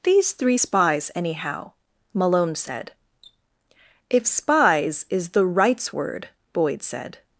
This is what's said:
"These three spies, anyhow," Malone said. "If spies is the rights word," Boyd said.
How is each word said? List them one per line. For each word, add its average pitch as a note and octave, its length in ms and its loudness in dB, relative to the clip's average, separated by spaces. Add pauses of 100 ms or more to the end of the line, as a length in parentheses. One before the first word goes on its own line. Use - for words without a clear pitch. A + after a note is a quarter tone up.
"These F#4+ 300 4
three B3+ 240 0
spies, F3 600 0
anyhow," D#3+ 560 -6 (420)
Malone F3+ 420 2
said. - 360 -10 (1200)
"If B3 160 2
spies E3 840 0
is F3 200 -4
the G3 160 2
rights F#3+ 480 0
word," - 360 -6 (240)
Boyd D#3 300 -2
said. - 360 -12 (220)